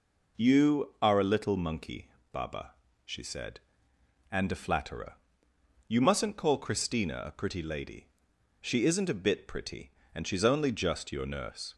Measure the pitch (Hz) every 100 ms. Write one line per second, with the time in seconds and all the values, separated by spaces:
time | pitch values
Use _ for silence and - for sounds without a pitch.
0 | _ _ _ - 120 139 147 147 - _
1 | 110 101 98 107 - 95 85 78 - -
2 | - _ _ 65 58 50 50 _ _ _
3 | - - 60 67 55 - _ _ _ _
4 | _ _ _ 95 95 90 - 80 - 60
5 | 50 - _ _ _ _ _ _ _ 113
6 | 147 202 214 - 160 135 - 110 - 120
7 | 90 62 71 - 98 92 78 76 67 53
8 | _ _ _ _ _ _ - 120 131 180
9 | 180 107 98 - - - - - - _
10 | _ - 82 92 110 147 147 104 90 76
11 | - 69 67 71 58 - -